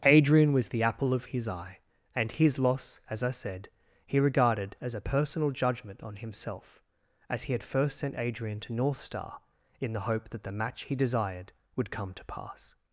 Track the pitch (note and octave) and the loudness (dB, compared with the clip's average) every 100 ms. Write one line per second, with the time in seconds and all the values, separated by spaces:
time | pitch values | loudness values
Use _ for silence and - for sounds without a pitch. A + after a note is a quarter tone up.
0 | C#3 D#3 C#3 D#3 D3+ C3+ A#2+ A#2 A2+ - | 8 8 8 6 6 4 0 0 0 2
1 | C3+ B2+ - B2 A2+ F2+ F#2 F#2+ _ _ | 0 0 -2 -4 -4 -6 -8 -16 _ _
2 | _ - A2+ - D#3 C3 B2+ B2+ - - | _ -4 -4 4 4 4 2 2 -4 -12
3 | - A2+ B2 B2 G#2+ F#2+ G2+ _ _ _ | -8 -2 -2 -2 -6 -8 -12 _ _ _
4 | _ C#3 C#3+ C3+ A#2+ A2 G2 - C3+ A2 | _ 2 4 6 4 4 -4 -6 -6 -6
5 | - C3+ D3 D#3+ D3 C3+ B2+ A#2+ G#2 G2 | -2 0 0 0 -2 0 -2 -2 -10 -12
6 | A2 G2+ A2+ - - G2 - - _ _ | -12 -10 -8 -4 -4 -6 -14 -20 _ _
7 | _ _ _ A#2+ - B2 - C3+ C#3+ - | _ _ _ -4 -2 -4 0 0 0 0
8 | C#3 B2 A#2+ A2+ A2+ G#2+ - A#2 C3+ C3 | -4 -2 -4 -4 -6 -6 -4 0 0 -2
9 | - G2+ - - _ _ _ _ B2 A2 | -6 -8 -8 -14 _ _ _ _ -4 -2
10 | G2 A2 - G#2+ G#2 G2+ A#2 - - C3 | -2 -2 -2 -10 -6 -4 -6 -6 -6 0
11 | C3 A#2 G2+ F2+ F2+ _ _ - A2+ - | 2 2 -2 -6 -14 _ _ -4 -4 -4
12 | F#2+ F2+ - - - - - _ _ | -8 -8 -10 -10 -10 -14 -18 _ _